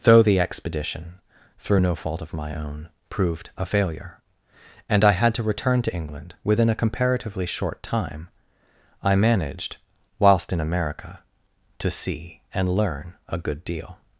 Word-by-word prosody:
Though 115 -2 +10
the 100 -3 +4
expedition, 85 0 -3 0.4
through 100 -2 +3
no 90 -1 +3
fault 80 0 -5
of 80 - -10
my 75 -1 -6
own, 75 +1 -8 0.2
proved 85 -4 -2
a 95 - -2
failure, 95 -6 -2 0.7
and 105 0 +4
I 105 - +9
had 110 +4 +3
to 115 - -2
return 125 +4 +1
to - - -3
England 80 +1 -8
within 115 +2 +4
a 110 - +1
comparatively 110 -4 0
short - - -3
time, 80 +3 -4 0.7
I 100 0 +4
managed, 100 -9 +1 0.4
whilst 100 -3 +6
in 85 - 0
America, 80 -1 -3 0.6
to - - 0
see 85 -1 -1
and 95 -1 0
learn 90 -4 -1 0.2
a 85 - -3
good 75 -2 -5
deal. 85 -3 -7
90 Hz, 150 wpm, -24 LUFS, 80-105 Hz, 0.7 s, Though